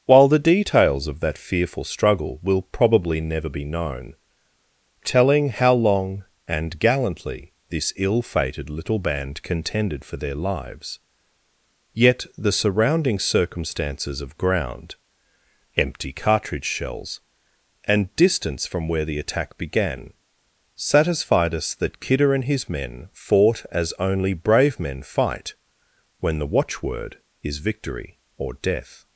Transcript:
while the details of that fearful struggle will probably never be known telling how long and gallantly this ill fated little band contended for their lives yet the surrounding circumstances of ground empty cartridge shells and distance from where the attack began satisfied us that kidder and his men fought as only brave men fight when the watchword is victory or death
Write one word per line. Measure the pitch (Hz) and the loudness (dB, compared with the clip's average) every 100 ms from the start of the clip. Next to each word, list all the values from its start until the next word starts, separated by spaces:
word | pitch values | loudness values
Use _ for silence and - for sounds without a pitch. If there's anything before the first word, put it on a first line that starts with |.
while | - 131 139 | 10 10 10
the | 151 | 6
details | 165 190 202 127 87 69 76 | 4 2 4 4 4 2 -4
of | 76 | -4
that | 80 - | -4 -4
fearful | - 90 87 - | -4 -2 -2 -4
struggle | 71 - 104 95 80 78 | -10 2 2 2 -2 -4
will | 90 95 | 0 0
probably | - - 120 113 87 80 | -2 0 4 4 2 -2
never | 80 80 76 | -2 -4 -4
be | 71 | -8
known | 71 82 80 64 58 - _ _ _ _ _ _ _ _ | -6 -4 -4 -8 -12 -18 _ _ _ _ _ _ _ _
telling | - 127 131 147 143 | 0 4 4 2 0
how | 110 127 | 2 2
long | 127 110 98 95 98 - _ - | 4 4 2 0 -8 -12 _ -6
and | 80 80 - | -4 -4 0
gallantly | 110 135 117 85 71 64 65 _ _ | 0 2 -2 -4 -8 -10 -14 _ _
this | 80 - | -4 -4
ill | - 95 113 | -2 0 0
fated | - - 67 - 69 | 0 -2 -2 -4 -10
little | 76 - 110 | -10 -4 -2
band | 82 71 67 71 | -2 -4 -6 -10
contended | - 85 - 107 104 71 | -4 -4 -2 -2 -2 -4
for | - 71 | -8 -8
their | 73 | -6
lives | 69 92 87 62 52 - - _ _ _ _ _ _ _ _ _ | -4 -4 -4 -8 -14 -14 -14 _ _ _ _ _ _ _ _ _
yet | 113 120 123 - - | 4 4 4 -8 -2
the | 104 | 0
surrounding | - 107 98 117 165 143 101 | 2 2 2 2 2 0 0
circumstances | - 104 87 87 80 - 76 69 - 67 | 2 2 0 -4 -6 -4 -6 -6 -6 -6
of | 67 - | -8 -2
ground | 90 92 64 58 - - _ _ _ _ _ _ _ - | 0 0 -2 -8 -14 -20 _ _ _ _ _ _ _ -2
empty | 71 - 69 | -2 -4 -10
cartridge | - - 107 - 73 | -4 0 0 0 -6
shells | - - 67 57 - - _ _ _ _ _ _ | -6 -6 -8 -8 -10 -14 _ _ _ _ _ _
and | - 104 101 | 0 0 0
distance | - 185 - 80 71 | 2 4 4 -2 -6
from | - 87 80 | -6 -4 -2
where | 80 | -2
the | 78 73 | -2 -4
attack | - - 76 - | -4 -6 -8 -8
began | 82 113 95 67 - _ _ _ _ _ _ | -4 -2 -2 -6 -12 _ _ _ _ _ _
satisfied | - - 147 156 170 - 101 85 | -4 2 4 4 -2 2 2 2
us | 80 - | -2 -6
that | - 85 - | -4 -6 -6
kidder | - 131 143 | -2 2 2
and | 139 | 0
his | 123 139 - | -2 -4 -4
men | 78 64 62 85 | -6 -6 -10 -16
fought | - - 101 107 117 - | -18 2 4 6 2 -4
as | 90 82 - | -2 -2 -2
only | 95 95 95 | -2 0 -2
brave | 90 107 113 143 - | -2 2 4 4 0
men | 78 67 | -6 -8
fight | - - 113 60 - - _ _ _ _ _ _ | -6 -2 -2 -2 -12 -16 _ _ _ _ _ _
when | 87 78 | -2 -2
the | 71 | 0
watchword | 110 143 - 69 58 55 - _ _ | 0 -2 -6 -6 -6 -10 -14 _ _
is | 76 73 | -8 -4
victory | 90 107 - 60 - _ _ _ | -6 -6 -10 -10 -12 _ _ _
or | 67 | -10
death | 62 92 76 - - _ | -4 -4 -4 -8 -20 _